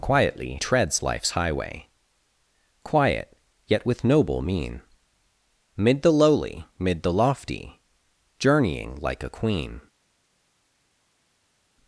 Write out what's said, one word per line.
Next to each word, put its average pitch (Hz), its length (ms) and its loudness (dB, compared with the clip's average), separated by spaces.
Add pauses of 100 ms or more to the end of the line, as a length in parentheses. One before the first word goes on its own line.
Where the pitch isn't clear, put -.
Quietly 71 560 0
treads 101 460 0
life's 60 300 -2
highway; 73 580 -4 (920)
Quiet, 131 540 0 (300)
yet 107 200 0
with 120 200 -2
noble 113 340 2
mien; 67 400 -4 (960)
'Mid 123 260 2
the 170 120 4
lowly, 147 520 2 (120)
'mid 90 240 -2
the 87 100 0
lofty 95 720 -2 (560)
Journeying 76 640 0
like 65 200 -6
a - 60 -8
queen. 73 540 -4 (2000)